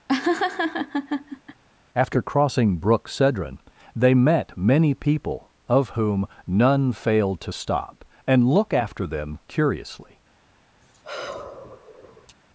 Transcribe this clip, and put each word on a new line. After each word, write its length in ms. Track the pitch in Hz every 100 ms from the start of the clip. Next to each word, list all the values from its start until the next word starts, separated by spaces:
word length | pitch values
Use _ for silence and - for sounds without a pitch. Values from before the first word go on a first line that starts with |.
| - 262 339 339 370 370 330 - 285 285 277 285 - - - - _ _ _
After 280 | 127 131 127
crossing 540 | - 143 143 - 113 87
Brook 300 | 95 113 -
Cedron, 520 | - 139 110 73 65 - _ -
they 200 | 117 127
met 420 | 127 131 160 - -
many 380 | 98 147 160
people, 560 | 135 147 151 80 67 - _ -
of 220 | 131 131
whom 360 | 117 107 98 98 - -
none 460 | 95 123 139 135
failed 480 | 113 120 110 101 92
to 120 | -
stop 540 | - - 90 - _ - _ -
and 220 | 131 120
look 240 | 165 220
after 340 | 131 107 - 87
them 320 | 76 76 78 -
curiously. 720 | - 151 80 - - - _ _ _ _ _ _ _ _ _ - - - - - - - - - - - - - _ _